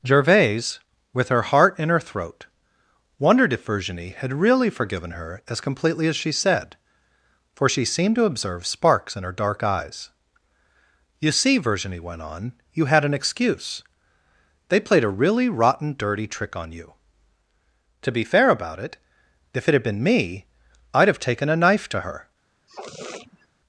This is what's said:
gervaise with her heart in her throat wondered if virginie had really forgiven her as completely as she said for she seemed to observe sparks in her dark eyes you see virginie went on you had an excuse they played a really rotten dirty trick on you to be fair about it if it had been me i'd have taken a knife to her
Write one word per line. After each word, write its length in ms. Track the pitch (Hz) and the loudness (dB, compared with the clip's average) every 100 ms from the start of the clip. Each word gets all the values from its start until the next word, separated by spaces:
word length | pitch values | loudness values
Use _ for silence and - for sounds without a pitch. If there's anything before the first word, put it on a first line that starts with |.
gervaise 760 | 127 139 143 208 131 107 - - _ _ _ | 4 4 6 6 4 0 -6 -10 _ _ _
with 160 | 127 127 | -4 0
her 140 | 123 | 0
heart 360 | 110 139 185 185 | 4 6 4 4
in 100 | 160 | -2
her 100 | 170 | -2
throat 480 | - 101 82 - - _ _ _ _ _ _ _ | -2 -8 -8 -12 -20 _ _ _ _ _ _ _
wondered 340 | 143 247 226 | 4 4 4
if 120 | 120 | 0
virginie 500 | - 104 92 87 87 | -2 -4 -4 -8 -10
had 180 | - 131 | -8 -6
really 380 | 139 208 262 233 | 0 2 4 2
forgiven 400 | - 107 95 87 | -2 -4 -4 -8
her 320 | 85 82 90 - | -10 -12 -14 -10
as 140 | 120 | -6
completely 460 | - 139 165 160 160 | -6 -2 -2 0 -2
as 80 | |
she 160 | 147 160 | 0 -4
said 440 | 143 196 147 - - _ _ _ _ _ _ _ | -2 0 0 -4 -20 _ _ _ _ _ _ _
for 160 | - 135 | -2 0
she 160 | - | 0
seemed 320 | 113 - 190 226 | -2 0 0 2
to 80 | |
observe 420 | 220 123 101 87 87 | 0 -2 -6 -6 -10
sparks 520 | - 170 120 - 104 | 0 2 2 -2 -8
in 60 | |
her 100 | 90 | -8
dark 280 | 90 104 101 | -4 -4 -2
eyes 480 | 107 92 73 - - _ _ _ _ _ _ _ _ _ _ _ | -2 -2 -4 -14 -18 _ _ _ _ _ _ _ _ _ _ _
you 140 | 151 | -2
see 240 | - 262 262 | 2 2 2
virginie 420 | 120 98 98 90 | 2 -2 -4 -8
went 220 | 87 82 | -10 -10
on 320 | 78 80 117 - _ | -10 -8 -10 -10 _
you 140 | - 143 | -2 4
had 180 | 156 | 4
an 100 | 143 | 4
excuse 720 | 143 - - 240 156 - - _ _ _ _ _ _ _ _ _ | -2 -4 -2 -2 -2 -6 -12 _ _ _ _ _ _ _ _ _
they 100 | 196 | 0
played 240 | - 180 | 4 2
a 140 | 110 98 | 2 0
really 320 | 151 226 247 | 2 2 0
rotten 480 | 139 117 - 151 135 | 4 4 4 -4 -4
dirty 300 | 104 104 107 | -4 -4 -6
trick 280 | - 104 90 | -8 -8 -8
on 160 | 82 | -10
you 220 | 82 82 _ _ _ _ _ _ _ _ _ _ _ | -14 -18 _ _ _ _ _ _ _ _ _ _ _
to 80 | - | -4
be 120 | 117 | -4
fair 260 | 107 185 196 | 2 4 4
about 300 | 151 85 80 | 2 -2 -10
it 160 | 135 - _ _ _ _ _ | -12 -14 _ _ _ _ _
if 140 | 127 - | -2 2
it 60 | |
had 100 | 143 | 2
been 200 | 113 101 | 0 -2
me 420 | 147 240 92 92 _ _ _ _ _ | 2 2 0 -8 _ _ _ _ _
i'd 160 | 131 196 | 4 4
have 100 | - | 2
taken 300 | - 120 143 | -2 -2 0
a 80 | 160 | 4
knife 320 | 175 208 - | 4 2 -2
to 120 | 101 | -6
her 280 | 90 - - _ _ _ _ - - - - - - _ _ _ | -6 -12 -18 _ _ _ _ -16 -16 -14 -14 -14 -18 _ _ _